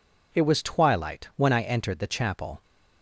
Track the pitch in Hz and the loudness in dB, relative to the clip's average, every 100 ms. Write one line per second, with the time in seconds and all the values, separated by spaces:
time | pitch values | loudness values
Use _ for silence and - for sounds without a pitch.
0 | _ _ _ 170 156 156 - - 156 98 | _ _ _ 0 2 2 0 2 2 2
1 | 78 73 - - 139 120 107 120 107 90 | -4 -10 -14 0 2 2 0 -2 -2 -4
2 | 104 - 113 90 - - _ _ _ _ | -6 -4 -4 -4 -8 -12 _ _ _ _